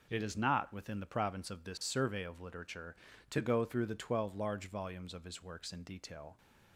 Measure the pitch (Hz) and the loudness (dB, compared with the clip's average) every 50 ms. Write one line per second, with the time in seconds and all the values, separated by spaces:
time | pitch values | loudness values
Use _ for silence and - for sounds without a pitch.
0 | _ - 113 110 107 104 90 104 113 131 143 113 - - - 101 - - 107 101 | _ 0 0 0 0 0 2 6 6 8 8 6 4 2 -6 -6 -4 -2 -4 -4
1 | 98 - - 117 107 101 95 95 92 - 101 85 80 92 90 - - - - 131 | -4 0 2 4 4 4 2 -2 -6 -6 -8 -6 -6 -8 -6 -4 -4 0 2 2
2 | 135 117 104 101 90 85 85 82 92 90 - 87 87 - - 85 82 85 85 - | 2 2 2 -2 -2 -4 -6 -8 -10 -8 -8 -8 -8 -8 -8 -8 -8 -10 -12 -14
3 | - - - - - - - 151 110 123 120 117 117 110 - 120 117 107 110 107 | -18 -20 -20 -20 -14 0 0 2 4 6 6 6 6 4 2 2 2 2 0 -6
4 | - - 120 113 107 101 92 101 107 104 104 101 95 92 101 101 95 92 92 92 | 0 2 2 2 2 0 0 0 0 0 0 -2 -4 -6 -4 -4 -4 -4 -6 -6
5 | 90 87 92 87 80 90 87 - - 92 82 82 - - 92 87 85 - 95 90 | -8 -8 -10 -10 -8 -8 -10 -10 -8 -10 -10 -8 -8 -8 -8 -8 -8 -8 -10 -10
6 | - - 87 76 73 73 - _ - - - - - - - | -10 -10 -10 -10 -10 -12 -14 _ -20 -20 -20 -20 -20 -20 -20